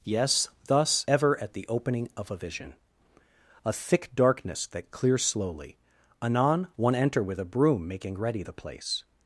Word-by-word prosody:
"Yes: 130 +5 +3 0.2
thus 150 +2 +4
ever 145 +1 +4
at 105 0 -9
the 95 - -10
opening 120 +1 -2
of 105 -1 -9
a 100 - -5
vision. 85 -2 -10 0.9
A - - +1
thick 175 - 0
darkness 130 0 +2
that - - -11
clears 130 -1 +2
slowly; 85 - -2 0.4
anon 140 +10 +2
one 120 +3 +3
enter 135 -1 +2
with 95 0 -6
a 95 - -4
broom 130 - +2
making 95 +1 -8
ready 110 -2 -3
the 85 - -12
place. - - -6
120 Hz, 160 wpm, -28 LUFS, 100-135 Hz, 0.9 s, thus